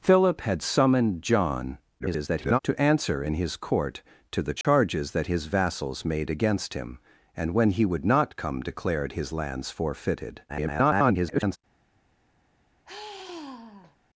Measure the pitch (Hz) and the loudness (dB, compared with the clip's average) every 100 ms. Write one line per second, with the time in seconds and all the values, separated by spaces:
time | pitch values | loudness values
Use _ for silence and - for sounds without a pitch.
0 | - 185 185 170 - 87 - - 135 131 | 6 6 6 2 -2 -2 0 4 4 4
1 | 113 87 - 113 82 64 65 67 _ _ | 2 0 2 2 2 -2 -6 -10 _ _
2 | - 78 73 85 - 123 - - 143 151 | -2 -2 -2 -2 2 0 2 2 2 2
3 | - 71 71 78 85 - - 110 71 - | 0 -2 0 0 -2 -4 -2 0 0 -6
4 | _ - _ - 76 71 - 143 104 82 | _ -20 _ -4 -2 -2 4 4 4 0
5 | 71 - 76 87 76 98 90 - 69 65 | -2 -2 0 -2 0 0 0 -2 -6 -4
6 | 80 78 76 78 107 101 - 73 60 64 | -2 -2 -2 0 0 0 -2 -8 -8 -12
7 | _ _ _ - 82 95 110 92 104 85 | _ _ _ -6 -2 4 4 4 2 2
8 | 82 135 143 - 78 65 - - 95 80 | 2 2 2 -4 -6 -4 -6 -4 -2 -2
9 | 69 - 71 80 73 65 - - 80 69 | -2 -4 -4 -4 -4 -6 -8 -4 -4 -2
10 | - 82 60 62 _ 73 76 73 143 101 | -4 -4 -6 -14 _ -4 -4 0 2 4
11 | 131 90 87 - 101 - _ _ _ _ | 2 2 0 0 -2 -4 _ _ _ _
12 | _ _ _ _ _ _ _ _ - 403 | _ _ _ _ _ _ _ _ -18 -16
13 | 427 392 370 349 285 247 226 202 170 _ | -14 -14 -12 -12 -12 -14 -16 -20 -20 _
14 | _ | _